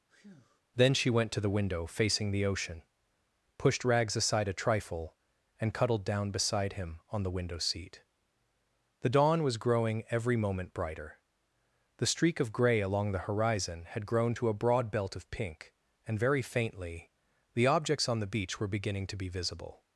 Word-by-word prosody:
Then 125 +2 +7
she 130 0 +3
went 115 -2 +2
to 105 - -1
the 105 - 0
window 95 -5 -1
facing 105 +1 +1
the 100 0 0
ocean, 90 -4 -3 0.7
pushed - - +2
Rags 120 -3 +3
aside 105 -1 +2
a - - -2
trifle, 85 -4 -2 0.4
and 110 -1 -1
cuddled 115 -5 +1
down 100 0 -2
beside 100 -1 +1
him 85 -5 -9
on 110 -3 -3
the 95 - -3
window 90 -2 -6
seat. - - -3 1.0
The - - +1
dawn 155 +3 +5
was 130 -5 +1
growing 115 -1 +1
every 120 +1 +1
moment 95 -5 -2
brighter. 80 -4 -7 0.8
The - - 0
streak 165 -2 +3
of 125 -7 -1
gray 120 -1 +4
along 100 +1 -1
the 95 +2 -5
horizon 100 -6 0
had 105 +2 -8
grown 115 +1 +1
to 115 0 -1
a 110 - +1
broad 120 +2 +2
belt 100 -4 -3
of 90 -3 -14
pink, 90 -10 -8 0.3
and 110 -1 -2
very 135 +5 +3
faintly 95 -9 -5 0.4
the 120 +1 +3
objects 150 -1 +3
on 115 -2 0
the 105 - -3
beach 95 -2 -3
were 110 - -3
beginning 100 -1 -3
to 105 - -7
be 95 -1 -6
visible. 90 -1 -6
105 Hz, 175 wpm, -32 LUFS, 95-120 Hz, 1.0 s, Then